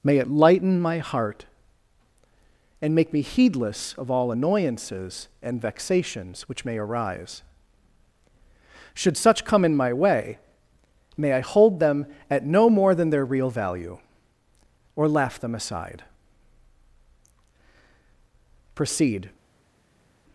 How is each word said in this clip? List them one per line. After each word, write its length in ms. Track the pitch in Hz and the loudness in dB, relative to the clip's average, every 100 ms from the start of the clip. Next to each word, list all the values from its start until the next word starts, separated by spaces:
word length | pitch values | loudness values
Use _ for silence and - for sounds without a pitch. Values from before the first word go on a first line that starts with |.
May 140 | 143 143 | 2 2
it 140 | 123 | 2
lighten 500 | 147 160 185 190 180 | 4 6 6 2 0
my 160 | 170 165 | 0 -4
heart 460 | - 127 107 - - _ _ _ _ _ _ _ _ _ _ _ _ _ | -4 -4 -4 -8 -20 _ _ _ _ _ _ _ _ _ _ _ _ _
and 140 | 151 | 0
make 180 | 160 160 | 2 2
me 80 | 151 | -2
heedless 720 | 139 - 254 135 110 104 - - | -2 4 4 2 -4 -6 -12 -10
of 120 | 127 | -4
all 220 | 127 123 | -2 0
annoyances 1000 | 117 151 208 160 113 - 95 92 - - _ | 0 0 0 -2 -4 -10 -10 -10 -14 -18 _
and 180 | 120 120 | -8 -6
vexations 840 | 110 - - 180 - 113 90 90 | -6 -8 -2 -2 -2 -10 -14 -16
which 220 | - 123 | -14 -10
may 120 | 123 113 | -8 -8
arise! 680 | 104 117 107 90 87 - - _ _ _ _ _ _ _ _ _ _ _ _ - - | -6 -4 -6 -8 -12 -18 -20 _ _ _ _ _ _ _ _ _ _ _ _ -20 -20
Should 220 | - 190 151 | -2 -2 4
such 280 | 226 220 | 2 2
come 200 | - 208 | 2 2
in 120 | 170 147 | 4 2
my 160 | 123 | 0
way, 460 | 123 190 131 101 110 _ _ _ _ _ _ _ - | 2 2 2 -2 -14 _ _ _ _ _ _ _ -4
may 160 | 147 | 0
I 80 | 131 | 0
hold 380 | 127 208 220 175 | 2 6 6 6
them 280 | 151 143 143 - _ | 2 0 -4 -14 _
at 140 | 143 | -2
no 240 | 143 180 233 | 2 4 6
more 260 | 208 190 | 6 4
than 160 | 170 160 | 4 2
their 140 | 147 | 0
real 260 | 131 131 131 | 0 0 -2
value, 480 | 120 98 90 85 90 _ _ _ _ _ _ _ _ _ | -2 -4 -6 -10 -14 _ _ _ _ _ _ _ _ _
or 140 | - 151 | -2 0
laugh 320 | 151 131 - | 2 0 -4
them 140 | 120 | -8
aside!" 480 | 113 - 85 87 - - _ _ _ _ _ _ _ _ _ _ _ _ _ _ _ _ _ _ _ _ _ _ _ _ _ _ | -8 -8 -10 -10 -16 -20 _ _ _ _ _ _ _ _ _ _ _ _ _ _ _ _ _ _ _ _ _ _ _ _ _ _
Proceed 560 | - 147 - 147 101 92 _ _ _ _ _ _ _ _ _ _ | -6 -6 0 0 -2 -10 _ _ _ _ _ _ _ _ _ _